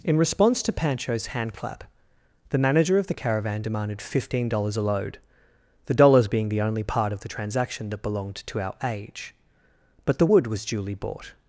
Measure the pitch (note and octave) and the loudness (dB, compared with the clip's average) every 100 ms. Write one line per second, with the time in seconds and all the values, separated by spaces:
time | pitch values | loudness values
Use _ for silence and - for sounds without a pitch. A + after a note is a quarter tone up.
0 | - D#3 D#3+ - G#3+ B3 - - E3 B2+ | 2 2 2 4 2 4 -2 -2 -2 -2
1 | - A#2 - B2 A2+ - A2+ - - _ | -4 -4 -4 -6 -6 -6 -10 -10 -18 _
2 | _ _ _ _ _ C3+ C3+ D3+ E3 F#3+ | _ _ _ _ _ 0 4 4 4 2
3 | F#3+ - B2 A2 G#2+ G#2+ A2 G#2+ G#2 G#2 | 0 -4 -2 -2 -2 -4 -4 -4 -4 -6
4 | - C3+ - B2+ A#2+ A2 G#2 G#2+ G#2 G2+ | -4 -4 -2 -2 0 0 -2 0 0 -2
5 | G2+ - _ _ _ _ _ _ - B2+ | -4 -10 _ _ _ _ _ _ -4 6
6 | C#3+ C3 G#2+ A2+ G#2+ G#2 G#2+ A2 G#2 A#2+ | 8 8 6 0 0 0 0 -2 -2 -2
7 | G#2+ G2+ - - G#2 B2 B2 - G#2+ G#2 | -2 -4 -8 -8 -4 -2 -4 -6 -8 -6
8 | A2 G#2 G2 F#2+ - A2 F#2+ - C3 G#2+ | -4 -4 -6 -10 -8 -6 -6 -6 -6 -6
9 | G#2 - - _ _ _ _ _ _ _ | -10 -14 -16 _ _ _ _ _ _ _
10 | - C3+ E3 G#3 A#2 G#2 - A2 G2 G2+ | -4 2 6 6 4 -4 -4 -6 -6 -6
11 | - - - - | -8 -8 -14 -20